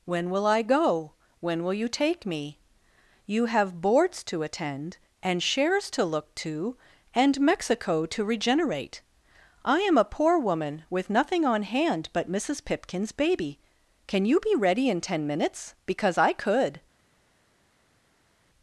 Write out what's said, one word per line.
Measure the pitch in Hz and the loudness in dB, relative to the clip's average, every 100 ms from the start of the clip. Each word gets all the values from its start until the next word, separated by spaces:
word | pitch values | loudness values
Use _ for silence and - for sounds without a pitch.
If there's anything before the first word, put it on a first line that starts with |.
"When | - 175 175 | -4 -4 -2
will | 190 208 | 0 2
I | 220 | 2
go? | 220 277 320 170 151 _ _ _ | 4 2 4 0 -4 _ _ _
when | 170 165 | -2 -2
will | 175 | 0
you | 202 233 | -2 -2
take | - 294 339 | 0 0 0
me? | 202 156 147 - _ _ _ _ _ _ - | -4 -6 -8 -14 _ _ _ _ _ _ -4
You | 214 | -2
have | 233 226 196 170 | 2 2 0 0
Boards | 190 254 359 - | 2 4 2 -2
to | - 175 | -8 -4
attend, | 151 - 151 139 156 - _ _ | -4 -6 -6 -6 -8 -12 _ _
and | 190 180 | -2 0
shares | - 269 302 392 - | 0 0 2 0 -2
to | - | -2
look | 185 156 - - | 0 -2 -6 -10
to, | 165 151 202 254 - _ _ | -8 -4 -6 -8 -20 _ _
and | 233 277 269 | 2 4 4
Mexico | 285 370 - 233 - 160 160 | 2 2 0 -2 0 0 0
to | - | -4
regenerate. | 208 233 233 277 320 147 - - _ _ _ _ - _ | -2 -2 0 2 0 -2 -8 -16 _ _ _ _ -20 _
I | - 302 | -2 0
am | 415 285 | 4 4
a | 202 | 2
poor | - 311 349 | 2 2 4
woman | 220 160 151 151 - | 2 -2 -4 -8 -6
with | 185 185 | -6 0
nothing | 208 302 359 | 0 2 2
on | 294 214 | 2 0
hand | 196 247 330 170 156 | -2 -2 0 -2 -2
but | 175 - | -4 -2
Missus | 190 - 294 | -4 -4 -8
Pipkin's | - 165 - 180 214 | -4 -6 -4 -6 -6
baby. | - 302 370 147 143 _ _ _ _ - | -2 -2 0 -4 -8 _ _ _ _ -4
Can | 196 | 0
you | 202 320 | 2 2
be | 440 | 2
ready | 370 190 190 262 | 2 2 2 0
in | 175 | 0
ten | - 165 147 | -2 -4 -2
minutes? | 147 294 - - _ | -2 -2 -4 -18 _
because | - 190 202 170 | -8 0 0 4
I | 165 | 2
could." | 370 214 233 254 - _ _ _ _ _ _ _ _ _ _ _ _ _ _ _ _ _ _ | 2 0 0 0 -4 _ _ _ _ _ _ _ _ _ _ _ _ _ _ _ _ _ _